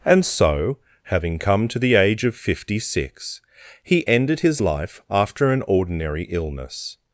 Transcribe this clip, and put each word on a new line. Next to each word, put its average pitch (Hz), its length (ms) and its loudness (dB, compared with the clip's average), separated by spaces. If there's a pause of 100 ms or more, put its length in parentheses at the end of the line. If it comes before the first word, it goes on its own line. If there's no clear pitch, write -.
And 185 220 4
so, 80 540 0 (240)
having 82 340 -4
come 101 300 0
to 117 120 -6
the 123 160 4
age 104 280 2
of 123 120 -2
fifty - 440 -4
six, - 600 -6 (440)
he - 260 2
ended 135 340 2
his 160 220 2
life 80 500 -4
after 104 440 0
an 131 140 0
ordinary 85 580 0
illness. 71 720 -8 (160)